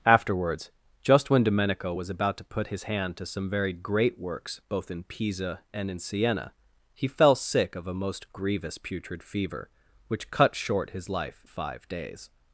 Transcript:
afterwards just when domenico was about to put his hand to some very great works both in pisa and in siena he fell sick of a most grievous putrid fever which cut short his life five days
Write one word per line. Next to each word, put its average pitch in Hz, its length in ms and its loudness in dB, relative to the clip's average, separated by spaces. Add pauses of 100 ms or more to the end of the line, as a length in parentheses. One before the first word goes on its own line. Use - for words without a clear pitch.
afterwards 90 640 4 (320)
just 139 260 6
when 131 140 6
domenico 101 500 2
was 90 180 -6
about 98 280 0
to - 60 -16
put - 240 -4
his 98 160 -6
hand 95 340 -4
to 90 80 -8
some 95 240 -6
very 98 240 0
great 104 460 0
works - 500 -10
both 95 200 -4
in 87 140 -6
pisa 92 560 -4 (140)
and 98 160 -4
in 90 100 -8
siena 104 520 -2 (420)
he - 140 -4
fell 143 280 6
sick - 400 0
of 87 120 -8
a 90 60 -4
most 95 400 -6
grievous 98 440 -2
putrid 87 460 -8
fever 92 460 -4 (380)
which - 240 -4
cut - 240 4
short 98 360 -2
his 92 180 -8
life 87 360 -6
five 73 440 -10
days 80 420 -10 (240)